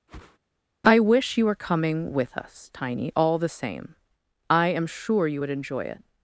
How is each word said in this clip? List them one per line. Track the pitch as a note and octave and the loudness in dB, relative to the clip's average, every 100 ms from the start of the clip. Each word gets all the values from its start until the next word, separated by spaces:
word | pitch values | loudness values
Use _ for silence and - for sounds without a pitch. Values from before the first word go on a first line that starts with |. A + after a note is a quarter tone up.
| _ - - _ _ _ _ _ A3 | _ -20 -20 _ _ _ _ _ 6
I | A3+ | 6
wish | G#3+ B3 - - | 6 2 2 0
you | A3 | 0
were | G3+ | -2
coming | - E3 D#3+ D#3+ E3 | -2 0 0 -2 -2
with | C#3 B2 - | -2 -4 -6
us, | - - - | -12 -20 -20
Tiny, | - B2+ B2 B2 - | -10 -8 -6 -4 0
all | D#3+ E3 | 2 0
the | E3 | -4
same. | - A#2+ D2+ - - _ _ _ _ _ | -6 -10 -10 -14 -20 _ _ _ _ _
I | E3 E3+ | 2 2
am | E3 | 0
sure | E3 - - A3 D#3+ | -4 -6 -2 0 0
you | C#3+ | -2
would | C#3+ | -4
enjoy | C#3 C#3 B2+ | -6 -6 -6
it.' | C#2+ - _ _ | -6 -10 _ _